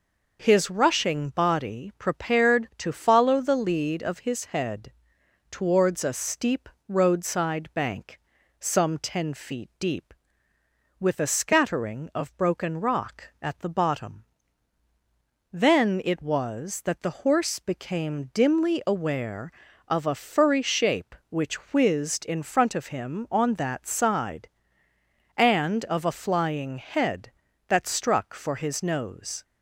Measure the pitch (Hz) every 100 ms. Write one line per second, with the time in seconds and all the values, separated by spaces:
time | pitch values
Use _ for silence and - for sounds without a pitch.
0 | _ _ _ _ - 202 - 185 285 -
1 | 185 151 143 151 175 160 123 113 190 _
2 | - - - 233 233 240 233 - 175 -
3 | - 226 247 269 262 269 196 165 151 160
4 | 165 180 247 247 - 160 123 104 - _
5 | _ _ _ _ _ - 180 185 185 175
6 | 147 127 - - 240 262 - _ - 190
7 | 185 175 - 185 165 160 156 - 135 98
8 | - - _ _ _ _ - 190 160 160
9 | - 185 160 143 - 127 107 _ 185 143
10 | _ - _ _ _ _ _ _ _ _
11 | 185 - 147 - - 311 285 151 110 113
12 | 165 - 156 _ 175 170 170 160 226 226
13 | - - - _ 151 - 175 170 170 143
14 | 104 104 _ _ _ _ _ _ _ _
15 | _ _ _ _ _ 175 233 320 220 185
16 | - 180 151 147 120 110 170 - - 170
17 | 175 - 269 311 330 - - 180 - 175
18 | 156 147 135 208 269 320 330 330 - 196
19 | 156 139 117 101 135 _ - _ _ 165
20 | 151 143 - - 302 277 - - 220 107
21 | - - _ 165 151 - - 285 240 151
22 | 151 - - 165 147 - 240 170 - 143
23 | 123 175 240 208 240 202 131 127 - -
24 | 226 190 110 90 - _ _ _ _ _
25 | _ _ _ - 240 190 151 220 - 170
26 | 170 - - 180 165 151 135 127 - 311
27 | 208 92 - _ _ _ _ 185 - -
28 | 247 151 - - - 135 156 139 175 156
29 | 107 92 - - _ _